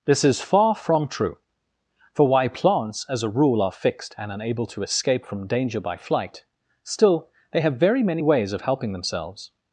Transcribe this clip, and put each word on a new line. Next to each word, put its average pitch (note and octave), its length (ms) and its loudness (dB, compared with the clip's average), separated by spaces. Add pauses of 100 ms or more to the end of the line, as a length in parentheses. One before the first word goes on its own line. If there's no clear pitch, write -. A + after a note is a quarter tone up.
This C#3+ 180 2
is C3+ 180 4
far G#3+ 320 2
from D#3 340 0
true, G2 300 -4 (760)
for D3 120 6
why C3 200 4
plants C3+ 600 0
as B2 140 -4
a A2 80 -2
rule A#2+ 320 2
are G2 100 2
fixed - 460 -4
and G#2 140 -10
unable A2+ 340 -4
to - 160 -10
escape - 460 -2
from G2 180 -8
danger A#2 340 -2
by F2 160 -6
flight, G#2 480 -6 (400)
still F3+ 460 2 (220)
they E3+ 100 0
have D3 140 0
very G3+ 260 2
many E3+ 220 0
ways C3 320 2
of G2 80 -6
helping B2+ 320 -2
themselves. F2+ 580 -10 (220)